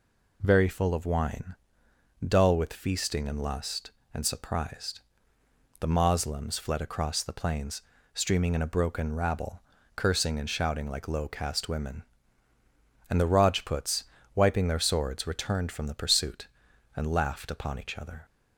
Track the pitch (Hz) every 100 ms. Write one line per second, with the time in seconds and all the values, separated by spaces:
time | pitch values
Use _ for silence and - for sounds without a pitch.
0 | _ _ _ _ 98 98 92 - 95 85
1 | 85 82 78 - - - _ _ _ _
2 | _ _ 92 95 95 85 80 - 95 92
3 | - 78 73 73 71 67 - - - _
4 | _ - - - - 87 78 - - -
5 | _ _ _ _ _ _ _ _ 80 85
6 | 87 87 76 71 76 - - 78 78 -
7 | 78 - - - 87 76 71 - _ _
8 | _ - - 90 87 82 80 90 85 -
9 | 78 78 85 82 - - _ _ _ -
10 | 98 90 82 76 73 - 82 76 71 69
11 | - 78 73 - 73 - - 80 69 73
12 | - _ _ _ _ _ _ _ _ _
13 | - 87 85 95 98 - - 71 - -
14 | - _ _ - 98 101 90 80 - 85
15 | 69 67 - 82 - 98 87 - 76 71
16 | - - 71 - - _ _ _ _ -
17 | 76 82 73 - - - 76 67 - -
18 | 80 78 - _ _